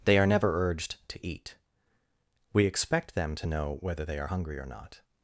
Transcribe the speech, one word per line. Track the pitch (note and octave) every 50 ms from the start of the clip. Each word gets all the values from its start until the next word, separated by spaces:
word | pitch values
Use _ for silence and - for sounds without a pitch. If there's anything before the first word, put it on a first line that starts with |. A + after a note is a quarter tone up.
| -
"'They | G#2+ G2+
are | G2 G2
never | G2 G#2 G#2 - G2 D#2 F2 F#2 F2+
urged | E2+ D#2+ - - - _ _ -
to | - - -
eat. | F2+ - - _ - - _ _ _ _ _ _ _ _ _ _ _ _ _ _ _ _ _ _ _ -
We | G#2+ G#2
expect | F#2+ - - - - D#3+ E3 - - _
them | G2 E2 D2+ D#2
to | - -
know | E2+ D#2 D#2 D2 C#2+ D2 -
whether | F2+ F#2 E2 D2+ D#2
they | D#2 D2+
are | C#2+ C#2+
hungry | D2+ F#2 F#2 E2+ D#2 D2 C2+
or | C2+
not. | C2 B1 - - - - - _ _ _ _